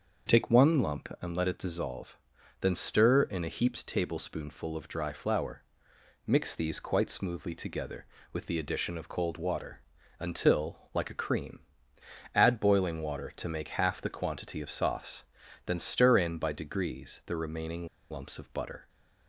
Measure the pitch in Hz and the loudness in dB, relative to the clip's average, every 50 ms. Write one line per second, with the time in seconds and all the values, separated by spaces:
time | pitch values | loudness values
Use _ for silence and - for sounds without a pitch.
0 | _ _ _ _ _ - - 117 - - 113 123 135 156 165 147 101 78 73 71 | _ _ _ _ _ 4 4 4 6 6 6 8 8 8 6 4 2 0 -2 -4
1 | - - - _ - 87 85 87 90 92 92 - - 90 82 82 78 65 62 60 | -6 -10 -10 _ -6 -4 -2 0 0 0 0 -2 -4 -4 -2 -2 -4 -4 -4 -8
2 | 55 - - _ _ _ _ _ - - _ _ - 95 92 - - - - 107 | -10 -14 -18 _ _ _ _ _ -20 -20 _ _ 0 0 2 2 0 2 4 4
3 | 110 120 131 139 135 - - 90 85 80 - - 120 127 120 - - - - 107 | 6 6 6 4 2 2 -2 -4 -4 -4 0 0 0 0 0 -2 -10 -2 0 -2
4 | 90 78 82 80 - - - 78 76 73 - - - 80 80 80 73 - - 85 | 0 0 -2 -6 -6 -6 -6 -6 -6 -6 -8 -8 -6 -6 -6 -6 -8 -6 -6 -4
5 | 78 73 73 - - 110 110 95 73 64 57 - _ _ _ _ _ _ _ _ | -4 -4 -6 -4 -2 0 0 0 0 -2 -8 -12 _ _ _ _ _ _ _ _
6 | _ _ _ _ _ - 117 - - - - - 82 78 78 - - - - 98 | _ _ _ _ _ 2 2 2 2 0 -2 -2 -2 -2 -2 -4 -2 0 2 2
7 | 110 - - - 98 90 87 85 - 90 82 - - 90 - 80 67 69 - - | 2 2 -2 -2 -2 -4 -4 -4 -6 -6 -6 -6 -8 -6 -4 -6 -6 -6 -8 -12
8 | - - - - - _ - 85 - - 85 80 78 - 82 - - - 87 85 | -12 -18 -20 -20 -20 _ -8 -6 -4 -2 -2 -2 -2 -2 -2 -2 -2 -4 -4 -8
9 | 78 - - - 87 85 82 - 82 90 87 - - - - - _ _ _ _ | -8 -6 -4 -2 -2 -2 -2 -4 -2 -2 -2 -2 -4 -8 -12 -16 _ _ _ _
10 | _ - - _ 90 87 85 - - 156 104 76 78 80 - - - _ _ 87 | _ -20 -10 _ -6 -2 -2 4 4 4 4 4 0 -4 -8 -10 -20 _ _ -2
11 | 82 - - - - - 135 - 71 - - - - _ _ _ _ _ _ _ | -2 -2 -6 -8 -2 -2 -2 -2 -2 -8 -12 -16 -20 _ _ _ _ _ _ _
12 | - - - - - - - 104 104 120 123 110 - 101 101 98 92 87 82 80 | -20 -20 -20 -20 -20 -2 4 6 6 6 6 4 4 6 6 6 4 0 -2 -2
13 | 78 76 71 69 69 - - - - 85 80 78 78 - - - 92 92 - - | -4 -4 -4 -4 -6 -8 -8 -6 -4 -4 -4 -4 -6 -4 -2 0 0 0 0 -2
14 | - - - - - 82 76 76 - - - 78 73 - - - 92 73 58 57 | -6 -6 -4 -2 -4 -4 -4 -6 -8 -6 -6 -6 -4 -4 -2 0 0 0 0 -2
15 | - - - - - _ _ _ - - - - _ - 90 85 - - - - | -8 -10 -12 -12 -14 _ _ _ -20 -20 -20 -12 _ -4 -2 2 2 2 4 6
16 | 127 127 123 101 87 85 85 80 78 78 78 - 80 73 - 98 92 78 64 65 | 6 6 6 6 4 2 -2 -2 -2 -4 -2 -4 -8 -4 -2 -2 -2 -2 -4 -8
17 | 67 - - - _ - 90 80 82 78 80 80 80 80 82 85 87 82 _ _ | -10 -12 -14 -14 _ -6 -4 -2 -2 -4 -4 -4 -4 -4 -4 -6 -6 -8 _ _
18 | _ _ 80 69 - - - - 73 _ _ - - - - - - _ _ _ | _ _ -8 -8 -6 -6 -6 -8 -8 _ _ -6 -6 -6 -10 -14 -16 _ _ _
19 | _ _ _ _ _ | _ _ _ _ _